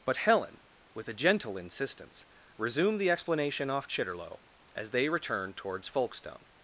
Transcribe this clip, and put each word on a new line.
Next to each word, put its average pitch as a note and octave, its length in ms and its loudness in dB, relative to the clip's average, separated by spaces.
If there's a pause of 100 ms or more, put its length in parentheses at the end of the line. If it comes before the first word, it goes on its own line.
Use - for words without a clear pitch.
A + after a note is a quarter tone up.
But C3 120 2
Helen, G#3 440 4 (320)
with A2 140 -8
a A2+ 60 -6
gentle B2+ 440 2
insistence, - 680 -8 (320)
resumed D#3 420 2
the F#3+ 100 4
explanation D3 600 0
off C#3 180 -2
Chitterlow F2 520 -4 (360)
as A2 140 -6
they B2+ 180 2
returned G#2 480 -2
towards F#2+ 320 -6
Folkestone. - 580 -4 (180)